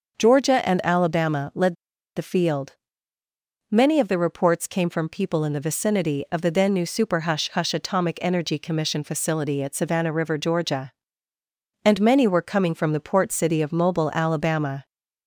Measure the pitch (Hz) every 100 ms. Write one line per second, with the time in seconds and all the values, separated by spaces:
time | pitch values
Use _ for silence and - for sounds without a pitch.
0 | _ - 220 269 262 262 - 180 - 175
1 | 175 165 160 147 143 - 185 170 _ _
2 | _ - - 190 170 143 135 _ _ _
3 | _ _ _ _ _ _ _ 208 277 311
4 | 208 180 170 - 175 170 - - 175 -
5 | 160 - 190 165 151 147 156 - 214 208
6 | 160 143 - 165 170 170 196 190 170 -
7 | 220 170 165 151 - 185 165 160 - 185
8 | 175 - 175 180 160 156 - 160 156 151
9 | 147 151 - 160 147 143 139 - 170 165
10 | 165 156 160 151 165 170 165 139 131 _
11 | _ _ _ _ _ _ _ _ 214 202
12 | 214 277 226 175 - 202 180 160 160 151
13 | - 196 185 - 165 160 151 165 180 175
14 | 156 165 160 160 165 156 147 135 - _
15 | _ _